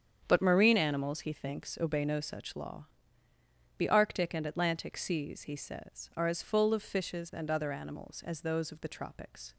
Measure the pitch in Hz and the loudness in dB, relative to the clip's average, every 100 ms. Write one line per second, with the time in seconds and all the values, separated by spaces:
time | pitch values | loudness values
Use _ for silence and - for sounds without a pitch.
0 | _ _ - 175 185 180 220 220 156 143 | _ _ 4 4 6 8 8 6 4 0
1 | 139 151 156 156 139 147 - - 165 147 | -2 -4 -6 -6 -6 -6 -8 -2 0 2
2 | 147 151 - - - - - - 147 _ | 0 -2 -4 -8 -8 -8 -8 -10 -14 _
3 | _ _ _ _ _ _ _ _ 170 214 | _ _ _ _ _ _ _ _ 4 4
4 | 208 - 170 165 151 - 170 165 160 - | 4 0 -2 -2 -4 0 0 0 -6 -8
5 | - 165 143 - - 143 - - - - | -2 -2 -2 -8 -8 -8 -8 -10 -12 -16
6 | - - 170 170 - 214 214 220 - 190 | -12 -2 0 -2 2 4 4 2 0 -4
7 | - 175 170 - 156 156 151 143 147 147 | -2 -6 -6 -6 -2 0 0 -4 -6 -10
8 | - - - 165 160 160 160 160 151 - | -10 -10 -6 -4 0 0 -2 -6 -8 -6
9 | 135 - - - - | -8 -8 -14 -14 -16